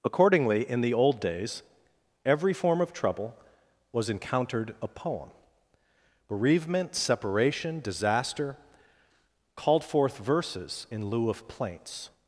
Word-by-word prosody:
Accordingly, 165 Hz, -, +5 dB
in 120 Hz, 0 st, 0 dB
the 120 Hz, 0 st, +2 dB
old 135 Hz, +4 st, +4 dB
days, 85 Hz, -, -4 dB, 0.6 s
every 150 Hz, +8 st, +4 dB
form 175 Hz, -1 st, +2 dB
of 170 Hz, 0 st, 0 dB
trouble 110 Hz, -8 st, -3 dB, 0.6 s
was 115 Hz, -1 st, -1 dB
encountered 115 Hz, +1 st, -2 dB
a -, -, -4 dB
poem. -, -, -7 dB, 1.0 s
Bereavement, 160 Hz, -, +1 dB
separation, 135 Hz, +9 st, +1 dB
disaster 120 Hz, -, -1 dB, 1.0 s
called 150 Hz, +1 st, +3 dB
forth 150 Hz, -4 st, +1 dB
verses 145 Hz, -, -2 dB
in 110 Hz, -2 st, -6 dB
lieu 115 Hz, +1 st, 0 dB
of 115 Hz, +1 st, -5 dB
plaints. 100 Hz, -11 st, -9 dB
125 Hz, 110 wpm, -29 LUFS, 110-155 Hz, 1.0 s, Accordingly